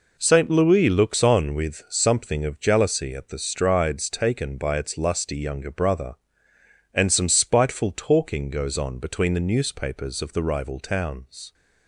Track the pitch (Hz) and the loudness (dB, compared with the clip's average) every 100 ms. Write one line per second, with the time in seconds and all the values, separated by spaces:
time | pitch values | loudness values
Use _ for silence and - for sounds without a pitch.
0 | _ _ - 165 156 160 160 196 147 90 | _ _ 4 4 6 4 6 6 6 4
1 | 110 - 120 113 73 73 78 - - - | 2 4 4 4 2 -2 -4 -8 -10 0
2 | 113 117 - 76 76 73 - 107 101 - | 2 0 -2 -4 -4 -2 2 4 2 -2
3 | 67 67 - - - - 92 92 80 71 | -8 -10 -12 -10 -8 0 2 2 0 -2
4 | - - 113 123 71 67 73 73 73 - | -8 -2 -2 -2 -6 -4 -2 -2 -4 -2
5 | 82 90 - 73 73 71 69 71 92 87 | -2 -2 -6 -6 -6 -6 -8 -2 0 0
6 | 64 - _ _ _ _ _ _ _ - | -6 -12 _ _ _ _ _ _ _ 0
7 | 95 - 90 - - 120 127 - 107 - | 2 2 2 0 2 4 2 0 -4 -4
8 | - 156 156 73 69 71 69 71 67 64 | 2 2 2 -6 -4 -4 -4 -4 -6 -6
9 | 78 - 90 87 90 120 139 - 67 - | -10 -2 0 2 0 0 -2 -6 -8 -6
10 | 67 65 76 - 80 73 67 67 - 95 | -8 -8 -6 -2 -2 -2 -4 -10 -6 -4
11 | 82 67 64 - - _ _ _ | -4 -8 -14 -18 -20 _ _ _